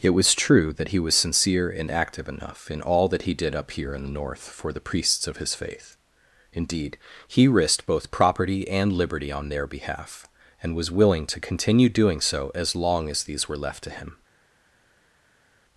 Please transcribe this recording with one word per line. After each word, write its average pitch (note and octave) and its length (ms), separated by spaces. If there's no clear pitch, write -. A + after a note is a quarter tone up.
It F#2+ 100
was F#2 220
true D#2+ 400
that D#2 140
he F#2+ 120
was D#2+ 140
sincere F2+ 560
and D#2 220
active D#2+ 360
enough - 440
in D2+ 100
all F2 280
that F2 140
he F2 120
did D#2 180
up C#2+ 180
here C#2 220
in C#2 80
the C#2 80
north C#2+ 320
for - 320
the - 80
priests - 460
of C#2+ 100
his - 160
faith; - 420
indeed, E2 460
he B2+ 200
risked G2+ 380
both - 240
property F#2 580
and G2 260
liberty D#2 380
on D2 180
their C#2+ 180
behalf, - 580
and E2 120
was E2 140
willing F2 380
to - 120
continue A2+ 480
doing G#2+ 320
so C#2 360
as E2+ 200
long E2+ 340
as C#2+ 140
these D2 240
were D2+ 100
left C#2+ 260
to - 80
him. - 260